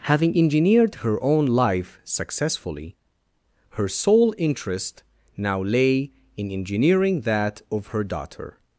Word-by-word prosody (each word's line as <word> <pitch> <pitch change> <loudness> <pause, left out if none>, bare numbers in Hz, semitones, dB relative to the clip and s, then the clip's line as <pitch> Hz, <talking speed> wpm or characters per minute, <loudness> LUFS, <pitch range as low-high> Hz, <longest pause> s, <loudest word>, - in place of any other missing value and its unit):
Having 165 +4 +2
engineered 175 +8 +4
her 110 -2 -3
own 150 +2 +2
life 120 -8 0
successfully, 75 +5 -4 0.8
her 105 -2 -3
sole 220 - +4
interest 140 - -4 0.3
now 100 -1 -2
lay 130 +6 +1 0.3
in 100 -1 -6
engineering 145 - +1
that 105 -2 -2
of 105 -2 -5
her 110 -1 -3
daughter. 100 - -10
120 Hz, 115 wpm, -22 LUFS, 100-155 Hz, 0.8 s, engineered